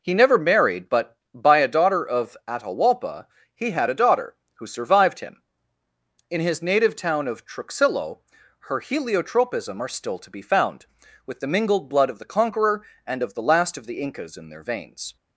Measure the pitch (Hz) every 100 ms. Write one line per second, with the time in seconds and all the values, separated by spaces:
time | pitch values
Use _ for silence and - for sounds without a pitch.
0 | - 185 262 240 156 208 127 90 92 120
1 | 113 _ _ 123 147 151 131 147 185 185
2 | - 123 113 - - 120 107 98 226 240
3 | 87 76 - _ _ _ 233 156 117 131
4 | 240 139 - _ _ _ 110 - 120 196
5 | 190 - - - _ _ _ _ _ _
6 | _ _ _ 170 170 156 170 208 220 -
7 | 175 151 139 110 - - - - 277 120
8 | 78 - _ _ _ _ - 131 - 294
9 | 247 190 165 - 247 123 104 98 127 -
10 | 117 92 - 101 - 190 117 69 _ _
11 | - _ - 127 135 185 220 202 135 139
12 | 131 107 - 202 226 214 214 208 - _
13 | - 127 117 117 117 160 175 - 110 110
14 | 139 - 82 87 78 78 82 110 65 -
15 | - _ _